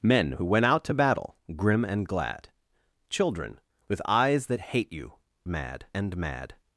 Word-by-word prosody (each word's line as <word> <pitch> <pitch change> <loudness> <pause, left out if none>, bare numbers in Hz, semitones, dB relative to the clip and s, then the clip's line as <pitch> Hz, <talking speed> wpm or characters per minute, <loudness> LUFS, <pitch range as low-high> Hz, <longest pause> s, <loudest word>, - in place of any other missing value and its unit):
Men 110 - +5
who 85 - -4
went 110 +6 +5
out 125 +6 +5
to - - -1
battle, 140 -2 +2 0.2
grim 105 +7 +3
and 100 -3 -2
glad; - - -4 0.6
Children, - - -2 0.3
with - - -2
eyes 135 +1 +4
that 120 -1 -2
hate 115 -8 -2
you, 80 - -12 0.3
mad 65 -7 -6
and 95 -1 -4
mad. 70 -7 -6
100 Hz, 160 wpm, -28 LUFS, 80-125 Hz, 0.6 s, Men